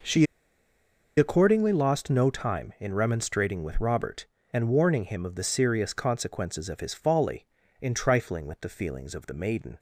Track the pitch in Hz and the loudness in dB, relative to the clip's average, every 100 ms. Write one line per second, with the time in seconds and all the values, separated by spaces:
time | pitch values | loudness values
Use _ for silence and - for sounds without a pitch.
0 | - 165 151 _ _ _ _ _ _ _ | 0 4 4 _ _ _ _ _ _ _
1 | _ - 147 175 196 220 214 185 139 143 | _ 0 2 4 6 6 4 2 2 0
2 | - 131 131 - 120 87 58 - 101 98 | 0 2 2 0 -4 -4 -8 -10 -4 0
3 | 113 117 - - 101 95 76 - 113 120 | 0 0 -2 -2 0 -2 -2 0 0 0
4 | - - - _ _ 123 117 135 175 143 | -2 -8 -18 _ _ -2 2 4 4 2
5 | 92 101 90 92 98 - 127 113 98 - | -2 -6 -6 -6 -4 2 2 2 -2 -2
6 | 127 120 - - 90 - 85 - 82 - | -2 -2 -4 -6 -6 -6 -8 -8 -8 -2
7 | 156 160 127 - _ _ _ _ 131 120 | 2 2 0 -4 _ _ _ _ -4 -2
8 | - 123 - 85 73 78 85 - 90 65 | 2 2 0 -8 -8 -10 -12 -6 -6 -6
9 | 67 78 - 71 95 113 - 57 | -10 -12 -10 -6 -4 -4 -6 -14